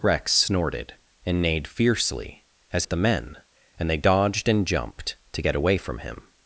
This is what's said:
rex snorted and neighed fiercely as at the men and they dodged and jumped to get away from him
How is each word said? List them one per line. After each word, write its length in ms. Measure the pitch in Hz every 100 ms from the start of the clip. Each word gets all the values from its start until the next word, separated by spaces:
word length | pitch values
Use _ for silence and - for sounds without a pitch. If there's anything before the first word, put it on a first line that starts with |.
rex 320 | 104 82 -
snorted 600 | - - 95 80 62 57 - _ _
and 160 | - 87
neighed 260 | 85 80 71
fiercely 800 | - 117 110 - 62 - - _ _ _
as 120 | 90
at 80 | -
the 80 | 85
men 400 | 107 85 - 73 _ _ _ -
and 100 | 82
they 80 | 80
dodged 520 | 98 95 101 101 -
and 180 | 107 87
jumped 480 | 82 57 - - - _
to 100 | -
get 140 | 76
away 220 | 71 82 95
from 220 | - 58
him 280 | 57 - _ _